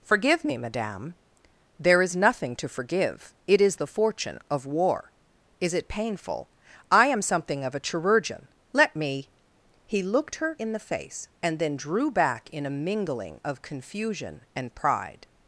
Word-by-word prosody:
Forgive 270 - +4
me, 295 -1 -1
madame." 120 - -6 0.6
"There 180 0 +7
is 185 -1 +1
nothing 200 - +3
to - - -6
forgive. 165 +9 -3
It 200 +2 +6
is 200 -4 +6
the 145 - -6
fortune 215 0 0
of 145 -2 -2
war." 160 +7 0 0.5
"Is 180 -1 0
it - - -3
painful? 215 -3 -5 0.4
I - - +10
am 260 -7 +2
something 165 -8 -1
of 130 +2 -5
a - - -2
chirurgeon. 195 +9 +1 0.2
Let 300 - +6
me" 140 -3 -4 0.6
He 205 -2 -1
looked 250 +11 -1
her 320 0 -2
in 225 -5 -5
the 220 - -4
face, - - -7
and 165 -2 0
then 155 -4 -1
drew 185 - -1
back 215 -11 +1
in 145 -2 -7
a 140 0 -5
mingling 190 +4 -4
of 145 -2 -6
confusion 195 - -7
and 125 -3 -7
pride. - - -2
180 Hz, 165 wpm, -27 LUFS, 145-215 Hz, 0.6 s, I